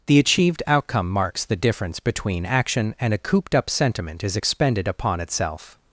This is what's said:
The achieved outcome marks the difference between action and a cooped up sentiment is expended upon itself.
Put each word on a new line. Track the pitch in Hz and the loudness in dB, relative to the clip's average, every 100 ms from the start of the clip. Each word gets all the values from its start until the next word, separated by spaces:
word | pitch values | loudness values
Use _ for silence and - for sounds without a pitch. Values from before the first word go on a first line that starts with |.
| - | 6
The | 143 | 6
achieved | 143 - 175 170 - | 6 4 2 2 0
outcome | 147 - 120 90 | 0 2 -2 0
marks | 98 92 - | 0 -2 -4
the | - | -4
difference | 95 117 - 90 - | 0 0 0 -6 -4
between | - - 107 90 | -4 -2 -4 -2
action | 87 131 - 127 107 - | 0 0 0 -2 -2 -2
and | 120 | -2
a | 107 | -2
cooped | - 196 - | 0 0 2
up | 143 - | 0 0
sentiment | - 135 - 82 80 | 0 0 0 -8 -6
is | 101 | -4
expended | 101 - - 143 107 92 | -2 -4 0 0 0 -2
upon | - 113 87 | -2 -2 -2
itself. | 85 - 85 78 - - _ | -4 -4 -4 -6 -16 -20 _